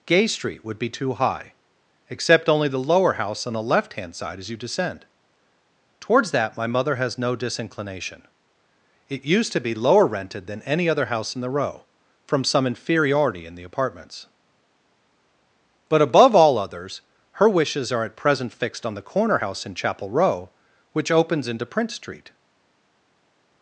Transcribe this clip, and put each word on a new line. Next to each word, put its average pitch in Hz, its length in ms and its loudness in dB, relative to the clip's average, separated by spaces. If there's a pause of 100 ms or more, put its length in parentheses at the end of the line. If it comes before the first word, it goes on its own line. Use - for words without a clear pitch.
Gay 185 220 4
Street - 380 -8
would 107 140 -8
be 120 100 -4
too 131 240 -4
high, 101 400 -2 (560)
except 160 400 2
only 151 180 2
the 135 120 -2
lower 156 340 2
house 104 320 -6
on 120 80 -4
the 113 80 -2
left 147 320 0
hand 87 220 -10
side 90 240 -8
as 92 100 -12
you 117 80 -8
descend. 120 480 -6 (960)
Towards 214 320 2
that 113 260 0
my 113 100 -2
mother 131 280 0
has 127 220 -4
no 123 180 0
disinclination; 104 920 -8 (800)
it 135 180 -10
used 196 260 2
to 156 100 -2
be 117 140 -4
lower 151 320 4
rented 98 400 -8
than 104 160 -12
any 165 260 0
other 147 160 0
house 110 300 -4
in 127 60 -6
the 127 100 -4
row, 131 340 -4 (400)
from 135 180 0
some 131 220 2
inferiority 139 800 0
in 82 80 -12
the 87 100 -14
apartments. 92 600 -8 (1600)
But 156 140 4
above 180 320 8
all 156 240 6
others 95 440 -8 (320)
her 202 140 4
wishes 151 440 0
are 117 120 0
at 110 140 -8
present 135 340 0
fixed - 360 -6
on 110 80 -4
the 101 100 -10
corner 208 360 0
house 98 280 -4
in 101 80 -10
Chapel 98 380 -6
Row 117 400 0 (400)
which 151 180 -4
opens 160 380 2
into 117 180 -4
Prince 226 300 -4
Street. - 380 -16 (1300)